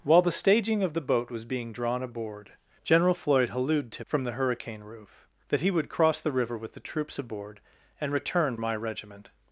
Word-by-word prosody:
While 165 Hz, +5 st, +8 dB
the 175 Hz, -, +2 dB
staging 210 Hz, +4 st, +4 dB
of 185 Hz, -5 st, 0 dB
the 165 Hz, -, -1 dB
boat 120 Hz, -4 st, +1 dB
was 115 Hz, -2 st, -7 dB
being 120 Hz, -1 st, -4 dB
drawn 120 Hz, +2 st, -2 dB
aboard. 115 Hz, -4 st, -8 dB, 0.3 s
General 170 Hz, +3 st, +5 dB
Floyd 140 Hz, -8 st, +2 dB
hallooed 130 Hz, 0 st, 0 dB
to -, -, -3 dB
from 145 Hz, -3 st, -1 dB
the 120 Hz, -, -3 dB
'hurricane 120 Hz, -4 st, -3 dB
roof,' 105 Hz, -1 st, -17 dB, 0.2 s
that 145 Hz, -, +1 dB
he 190 Hz, +5 st, +2 dB
would 160 Hz, -4 st, 0 dB
cross 160 Hz, -1 st, +3 dB
the 155 Hz, -, 0 dB
river 120 Hz, -2 st, 0 dB
with 110 Hz, 0 st, -9 dB
the -, -, -13 dB
troops 155 Hz, -1 st, -5 dB
aboard 105 Hz, -5 st, -8 dB, 0.4 s
and 145 Hz, -2 st, -2 dB
return 145 Hz, -3 st, +1 dB
my 115 Hz, 0 st, -1 dB
regiment. 105 Hz, -2 st, -7 dB
125 Hz, 200 wpm, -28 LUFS, 115-155 Hz, 0.4 s, While